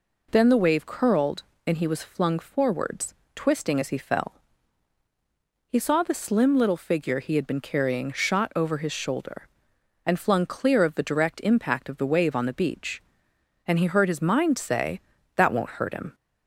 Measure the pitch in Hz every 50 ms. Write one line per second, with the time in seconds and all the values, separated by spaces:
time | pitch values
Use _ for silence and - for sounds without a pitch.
0 | _ _ _ _ _ _ - 220 226 240 254 233 185 165 160 156 - - - -
1 | 254 254 208 156 143 143 - - _ _ _ _ _ - 165 156 170 156 160 -
2 | - - - - 185 165 165 165 - - _ 269 277 254 180 - - - - -
3 | - - _ _ _ _ _ - - 277 302 - - - 147 139 135 - - 139
4 | - - - - - - _ _ _ _ _ _ _ _ _ _ _ _ _ _
5 | _ _ _ _ _ _ _ _ _ _ _ _ _ _ - 240 - - 294 320
6 | 349 - 311 - - - 208 214 247 277 285 262 240 208 175 - - - 175 156
7 | - 139 127 135 - - 156 147 135 - 135 139 - - - 147 135 131 127 127
8 | 131 135 135 - - - - 190 214 - - 170 160 160 160 147 156 151 - -
9 | - - 131 127 - - - - - _ _ _ _ _ _ _ _ _ _ _
10 | _ 175 180 170 - - 202 180 180 - - - - 269 277 226 175 156 - -
11 | 143 - 147 151 156 165 _ - - - 240 233 - - 123 123 _ - 139 -
12 | 139 135 151 175 175 156 139 123 120 131 127 - 190 143 - - - - - -
13 | _ _ _ _ _ _ _ _ _ _ _ _ _ - 170 170 180 170 165 202
14 | 196 185 170 143 160 165 208 277 349 330 269 - - - 123 120 67 78 87 190
15 | _ _ _ _ _ _ _ - 185 - - - - - - - - - - -
16 | - - - _ _ _ _ _ _